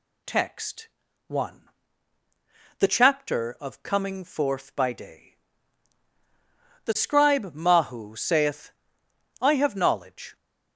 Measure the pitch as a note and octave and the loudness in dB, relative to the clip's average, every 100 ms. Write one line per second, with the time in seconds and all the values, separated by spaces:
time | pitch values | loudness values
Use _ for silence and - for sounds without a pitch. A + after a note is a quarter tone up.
0 | _ _ - A3 G#2+ - - - - _ | _ _ -4 -2 -2 -6 -10 -10 -20 _
1 | _ _ _ C#3+ G#2 F#2 _ _ _ _ | _ _ _ -4 -4 -8 _ _ _ _
2 | _ _ _ _ _ _ - _ F#3+ - | _ _ _ _ _ _ -20 _ 0 4
3 | B3+ C#4 - B2+ A#2 - C#3 - - G3+ | 4 2 -4 -2 -2 -6 -10 -10 -4 -2
4 | G3 F#3+ F3+ - C#3 C3+ - - B2+ A#2 | -2 -8 -10 -2 -2 -2 -6 -2 -2 -2
5 | F#2+ D#2+ _ _ _ _ _ _ _ _ | -14 -16 _ _ _ _ _ _ _ _
6 | _ _ _ _ _ _ _ _ - G#3+ | _ _ _ _ _ _ _ _ -4 -4
7 | - D4 D4 C#4 G3+ C3+ E3+ F3 C#3+ A#2+ | 2 4 4 2 -2 -2 4 4 4 -8
8 | G#2 A2+ - D#3+ D3 C#3+ - _ _ _ | -10 -8 0 2 2 -2 -18 _ _ _
9 | _ _ _ - C4 C#4+ C#4 G3 E3+ G#2 | _ _ _ -2 0 2 0 2 0 0
10 | F2+ - - - _ _ _ | -6 -18 -18 -18 _ _ _